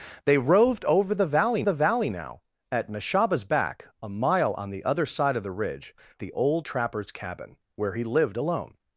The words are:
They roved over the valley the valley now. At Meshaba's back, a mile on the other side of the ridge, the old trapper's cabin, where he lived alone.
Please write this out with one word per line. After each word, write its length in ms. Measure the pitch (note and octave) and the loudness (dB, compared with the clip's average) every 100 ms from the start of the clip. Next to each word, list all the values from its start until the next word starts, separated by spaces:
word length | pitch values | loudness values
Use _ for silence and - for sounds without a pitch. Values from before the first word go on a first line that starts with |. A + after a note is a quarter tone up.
| - - | -20 -2
They 140 | - C#3+ | 4 4
roved 440 | B2 F#3+ B3 B3 | 6 6 6 2
over 280 | - F3 F#3+ | 2 2 2
the 140 | G3 F3 | 2 2
valley 340 | D3 A3 A3 | 4 2 2
the 140 | F#3+ | 0
valley 340 | D3+ D#3 A#3+ D#3+ | 2 2 2 -2
now. 340 | F2+ C#2 A#1 _ _ _ | -4 -8 -14 _ _ _
At 180 | B2 G#2+ | -4 -4
Meshaba's 540 | G#2+ - F#3+ A3 D#3+ | -6 0 2 2 0
back, 460 | G2 D3+ F2 - - _ | 0 0 0 -6 -20 _
a 60 | G#2+ | -10
mile 460 | G2+ C3 F3+ B2+ | -2 0 2 2
on 180 | G2 G2+ | -2 -6
the 140 | G2 | -4
other 200 | - D3+ | -2 -2
side 300 | D3 - C#3 | -2 0 0
of 80 | B2 | 0
the 80 | G2 | -4
ridge, 420 | F#2 G2 C#2+ - _ - _ | -4 -4 -6 -14 _ -20 _
the 160 | F#2+ | -10
old 320 | - C3+ E3 | -2 0 0
trapper's 480 | D#3+ C3 A#2 G#2+ G2+ | -4 -4 -4 -4 -8
cabin, 460 | - F#2 F2+ - - _ | -10 -12 -10 -14 -18 _
where 200 | - G#2 | -6 -4
he 100 | A2+ | -2
lived 320 | A2+ C3+ C#3 G2 | -2 0 0 -2
alone. 400 | D3+ D#3+ D#2+ _ _ | -4 -4 -6 _ _